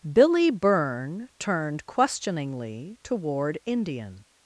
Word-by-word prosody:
Billy 330 - +6
Byrne 185 - 0
turned 155 -6 -3
questioningly 145 - -2
toward 150 - -3
Indian. 130 - -5
155 Hz, 80 wpm, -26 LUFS, 140-220 Hz, -, Billy